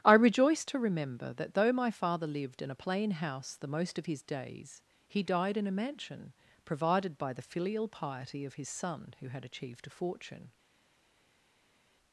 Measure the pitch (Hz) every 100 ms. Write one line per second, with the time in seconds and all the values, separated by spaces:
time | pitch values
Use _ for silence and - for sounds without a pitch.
0 | 214 214 240 202 269 320 - 277 233 170
1 | 139 120 131 120 160 196 226 254 247 -
2 | 180 170 160 147 135 131 139 131 185 190
3 | 214 165 160 135 - - 139 151 175 -
4 | 165 143 - 143 120 120 139 - _ _
5 | _ 208 190 180 190 208 202 190 254 294
6 | - 127 101 - _ _ - 139 165 185
7 | 185 143 135 123 - 170 185 214 220 -
8 | 147 127 131 143 139 - 135 - 185 139
9 | 139 - 131 131 123 - 127 117 - -
10 | 180 - - - - _ _ _ _ _
11 | _ _ _ _ _ _ _ _ _ _
12 | _